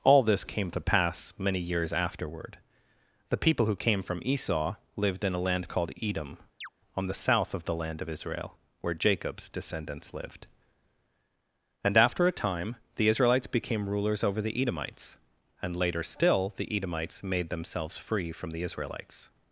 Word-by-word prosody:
All 140 -1 +9
this 105 -3 +3
came 100 -5 -3
to - - -3
pass - - +3
many 95 -1 0
years 85 -2 -1
afterward. 85 -2 -3 0.7
The - - +1
people 155 -9 +4
who 105 - +2
came 105 -1 +2
from 90 -2 -5
Esau 120 - +1 0.2
lived 100 -1 0
in 95 -2 +1
a 90 - -1
land 90 0 0
called 85 - -1
Edom, 90 -10 -3 0.6
on 95 0 -2
the 95 - -3
south - - +3
of - - -4
the 85 - -1
land 80 -1 -5
of - - -5
Israel, 80 - -6 0.3
where 85 -1 -2
Jacob's 95 +2 0
descendants 75 -2 -4
lived. - - -10 1.4
And 100 +2 +4
after 120 +10 +7
a 180 - +4
time 105 +4 -2 0.2
the 110 -1 +4
Israelites 125 +3 +5
became 110 -4 -1
rulers 105 +1 0
over 100 +2 +1
the 110 +4 -2
Edomites; 85 - -2 0.4
and 90 -1 -4
later 90 -2 0
still, 95 +4 +3
the 105 - -3
Edomites 85 -4 -2
made 90 -3 -1
themselves 80 -1 -2
free 90 -7 -2
from 80 - -8
the 80 +1 -5
Israelites. 90 - -6
95 Hz, 165 wpm, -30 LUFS, 85-105 Hz, 1.4 s, All